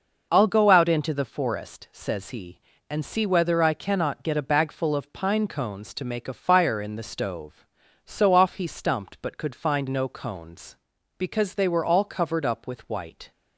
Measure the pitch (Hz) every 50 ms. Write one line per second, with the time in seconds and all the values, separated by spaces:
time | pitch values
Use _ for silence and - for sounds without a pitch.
0 | _ _ _ _ _ _ 170 185 214 208 - 220 214 208 190 175 165 165 165 156
1 | 147 - 147 135 139 - - - 135 120 104 90 - - - - - _ _ -
2 | - - 113 101 - - - 113 92 87 87 _ _ _ _ _ _ _ 147 156
3 | 143 - - 220 220 190 185 170 170 165 170 165 165 156 156 _ - - 202 190
4 | 170 147 - _ - 160 151 151 135 - 147 147 160 151 - - 170 156 147 143
5 | 135 _ - - - 190 214 214 214 202 - 147 127 107 101 98 107 - - -
6 | 135 123 120 120 _ - 123 - _ - 180 185 175 139 113 104 104 104 107 110
7 | 110 - - - 117 98 90 82 76 76 _ _ _ _ _ _ _ _ _ _
8 | _ - - - 208 196 180 180 185 180 - - 185 160 - - - 175 135 110
9 | 98 - - _ - 123 - - - 147 127 - - 156 147 143 139 131 135 135
10 | 135 127 - - - 123 98 85 82 82 85 - - - - _ _ _ _ _
11 | _ _ _ _ 190 180 - 220 208 185 - - 196 185 170 170 - - 170 190
12 | 208 - - - 175 147 - 165 147 123 113 _ - - 127 - - _ 113 98
13 | 87 82 - _ - - _ _ _ _ _